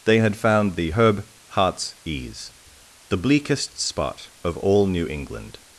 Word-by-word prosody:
They 110 0 +6
had 110 -2 +3
found 105 -4 +3
the 85 -1 -2
"herb, 110 +1 +3 0.2
heart's - - 0
ease," 70 -6 -8 0.6
the 100 - 0
bleakest 145 +6 +1
spot - - -3
of 85 - -3
all 100 0 +4
New 85 -3 -1
England. 70 -3 -10
100 Hz, 145 wpm, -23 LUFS, 85-110 Hz, 0.6 s, They